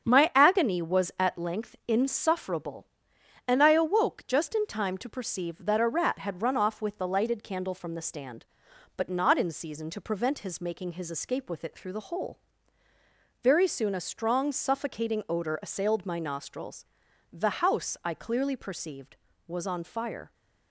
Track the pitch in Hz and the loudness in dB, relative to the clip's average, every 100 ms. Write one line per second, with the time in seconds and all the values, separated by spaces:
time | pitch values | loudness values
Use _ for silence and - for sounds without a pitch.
0 | - 254 302 269 294 381 262 180 165 185 | 6 6 6 6 6 6 2 0 2 2
1 | 180 - 190 - 170 185 233 - - 233 | 2 0 0 0 -4 -4 -6 -12 0 2
2 | 269 - - 339 - 165 151 117 - _ | 2 0 0 0 -2 -4 -4 -12 -16 _
3 | _ _ _ - - 262 302 311 320 403 | _ _ _ -10 0 6 6 6 4 4
4 | 254 - - 262 - 440 427 220 196 185 | 2 -2 0 0 2 -2 -2 -2 -2 -2
5 | 233 - 233 - 170 165 180 214 233 285 | -6 -8 -6 -4 -6 -4 0 2 2 2
6 | 339 - 196 180 233 269 214 - 214 - | 0 0 -6 -2 0 2 0 0 -6 -4
7 | 180 190 220 226 - 185 185 180 170 165 | -2 0 0 -4 -4 -4 -4 -6 -6 -6
8 | - 151 135 117 - _ _ - - - | -6 -8 -10 -12 -16 _ _ -20 -18 -8
9 | 185 180 190 320 180 151 156 151 160 196 | -4 2 4 4 2 -4 -10 -8 -8 -8
10 | - 180 247 294 190 170 175 170 180 165 | -6 0 0 -2 -6 -6 -8 -6 -8 -6
11 | 165 165 - 262 - 165 160 - 180 196 | -8 -8 -4 -4 -4 -6 -6 -10 -10 -10
12 | - 370 - - _ _ _ _ _ _ | -6 -6 -6 -10 _ _ _ _ _ _
13 | _ _ _ _ 247 311 381 - 214 190 | _ _ _ _ 4 6 4 2 -2 -2
14 | - - 226 254 285 262 - 269 285 - | -6 -4 0 2 0 -2 -2 0 -2 -4
15 | 226 214 - 170 160 156 - - 208 220 | -2 -2 -2 -4 -2 -6 -6 -2 0 0
16 | 185 170 156 139 - 151 - - _ _ | -2 -4 -4 -6 -8 -10 -10 -12 _ _
17 | _ _ _ 165 208 - 359 240 - - | _ _ _ -2 0 2 2 2 -2 -6
18 | 175 160 - 240 277 269 - - 165 135 | -6 -6 -2 -2 0 -4 -8 -8 -10 -12
19 | 131 - _ _ - 175 180 180 170 226 | -14 -20 _ _ -8 -6 -4 -4 -4 -6
20 | 233 104 76 _ _ _ _ | -6 -8 -12 _ _ _ _